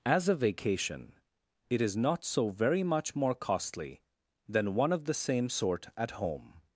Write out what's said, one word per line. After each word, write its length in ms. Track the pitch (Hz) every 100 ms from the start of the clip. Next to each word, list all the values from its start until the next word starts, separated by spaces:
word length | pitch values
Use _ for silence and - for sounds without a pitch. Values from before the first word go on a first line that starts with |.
As 220 | 120 170 180
a 60 |
vacation, 800 | 170 117 95 107 95 - 69 58 _ _ _ _ _ _
it 100 | 120
is 160 | 113
not 300 | 101 127 170
so 240 | - - 110
very 320 | 98 113 180
much 340 | 185 156 -
more 200 | 143 131
costly 640 | 123 - 92 - - 73 67 _ _ _ _ -
than 240 | 107 104
one 180 | 101 147
of 140 | 175
the 80 | 147
same 340 | 151 - 127 123
sort 420 | - 101 87 -
at 160 | - 113
home. 500 | - 92 71 58 - _